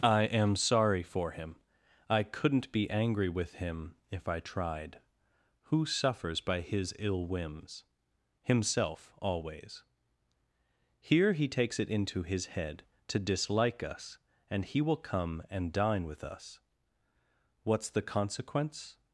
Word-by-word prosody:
"I 110 -2 +7
am 105 -2 +4
sorry 105 -3 +5
for 85 -1 -3
him; 80 -1 -10 0.5
I 110 -1 +4
couldn't 135 +4 +1
be 105 -2 +1
angry 105 -2 +2
with 90 0 -4
him 80 -3 -7
if 90 -2 -6
I 85 -1 -1
tried. 80 -3 -6 0.6
Who 155 +1 +2
suffers 110 - +1
by 90 -2 -1
his 95 +1 -2
ill 95 -4 -1
whims! 85 -4 -7 0.6
Himself, 120 -4 +2
always. 80 -5 -5 1.2
Here, 190 +7 +6
he 150 -5 +1
takes 125 -4 +1
it 110 - -1
into 100 -3 0
his 95 +1 -2
head 80 -5 -6 0.2
to 105 - 0
dislike 105 +5 +2
us, - - -9 0.3
and 100 -2 -1
he 140 - 0
will 155 +1 +3
come 85 - -4
and 90 -4 -3
dine 100 -3 +2
with 75 -1 -11
us. - - -11 1.0
What's 110 0 +1
the 105 -1 0
consequence? 145 +11 -3
100 Hz, 135 wpm, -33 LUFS, 85-115 Hz, 1.2 s, I